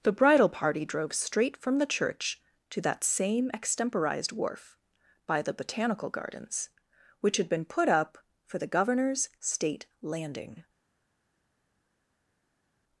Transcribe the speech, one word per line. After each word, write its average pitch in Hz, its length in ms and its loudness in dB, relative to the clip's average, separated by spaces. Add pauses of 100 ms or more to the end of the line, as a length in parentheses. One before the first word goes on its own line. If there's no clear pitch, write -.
The 214 80 4
bridal 262 380 8
party 151 340 0
drove 156 300 -4
straight - 420 0
from 262 220 0
the 294 80 4
Church - 560 -4 (300)
to - 100 -4
that - 220 0
same 226 480 0
extemporized 180 800 -2
wharf - 460 -6 (480)
by 156 160 0
the 143 120 -4
Botanical 220 560 -4
Gardens - 600 -8 (500)
which 208 180 2
had 180 100 0
been 165 180 0
put 330 220 0
up 156 320 2 (260)
for - 140 -8
the 151 80 -4
Governor's 254 600 0 (120)
State - 480 -4 (140)
Landing. 156 600 -8 (2250)